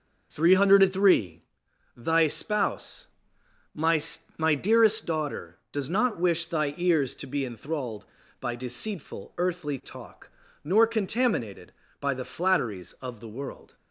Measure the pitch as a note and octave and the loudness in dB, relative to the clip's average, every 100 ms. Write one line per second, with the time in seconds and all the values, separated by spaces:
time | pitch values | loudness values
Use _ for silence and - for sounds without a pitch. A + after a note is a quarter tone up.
0 | _ _ _ - E3+ F#3 G3 G3 F#3+ F#3+ | _ _ _ 0 4 6 8 6 6 4
1 | G3+ D3+ F#2 D#2+ _ _ _ _ _ - | 4 4 2 -14 _ _ _ _ _ -10
2 | B2 E3 D#3+ - - G#3 F3 F#2+ - - | 0 2 2 0 -2 0 0 -2 -12 -14
3 | - _ _ _ _ _ _ D3 D#3+ D#3+ | -18 _ _ _ _ _ _ -4 0 0
4 | - - _ - D#3+ D3 F3+ A3+ A3 - | 0 -2 _ -2 0 0 2 4 4 2
5 | E3 D#3+ D3 A2 E2+ - _ D3 C3 F#3+ | -2 -2 -2 -6 -10 -18 _ -4 -2 0
6 | A#3+ F#3 F3 D#3+ - D#3+ D3 D3 F3 D#3+ | 0 2 0 0 -2 -2 -2 0 2 2
7 | C3 - C3+ C#3 C3 A2+ C#3 D#3 B2 G#2+ | 0 -4 -6 -4 -4 -8 -6 -4 -4 -8
8 | - _ _ _ A#2+ A#2+ B2 - A3 F#3 | -12 _ _ _ -6 -4 -2 -2 -2 -4
9 | - A2 G2 - F3+ F3 D3 C#3 - C3 | -6 -10 -8 -2 -2 -2 -6 -6 -6 -12
10 | G2+ - - _ _ _ D3 G3+ A3+ A3+ | -12 -16 -20 _ _ _ 0 2 4 0
11 | G3 A3+ B3+ D#3+ A2 F#2+ F2 _ _ _ | -2 0 0 0 -4 -12 -16 _ _ _
12 | C#3 C3 B2 - F3+ F3+ A#2+ F#2+ F2 - | -4 -4 -8 -4 0 0 0 -6 -10 -10
13 | B2+ A2+ A2+ A2+ C#3 F2 - _ _ | -10 -8 -10 -8 -8 -10 -18 _ _